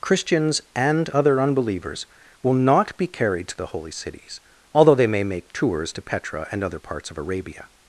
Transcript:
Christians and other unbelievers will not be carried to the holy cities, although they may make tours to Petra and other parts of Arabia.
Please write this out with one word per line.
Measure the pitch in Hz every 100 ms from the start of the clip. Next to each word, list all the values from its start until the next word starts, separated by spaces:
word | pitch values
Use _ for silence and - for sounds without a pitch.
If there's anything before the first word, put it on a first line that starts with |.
Christians | - 190 - 165 156 147 _
and | - 139 156 160
other | 143 147 135
unbelievers | 135 135 113 92 80 78 - _ - _
will | 131
not | 131 131 156 208 -
be | 180
carried | - 113 90 90
to | -
the | 76
holy | 85 80
cities, | - 82 - - - _ _ _
although | 151 156 131
they | 117
may | 104
make | 101 90 -
tours | - 135 80 82
to | -
Petra | - 98 - 78 78
and | 104
other | 95 80
parts | - 76 -
of | 78
Arabia. | 76 95 85 73 - _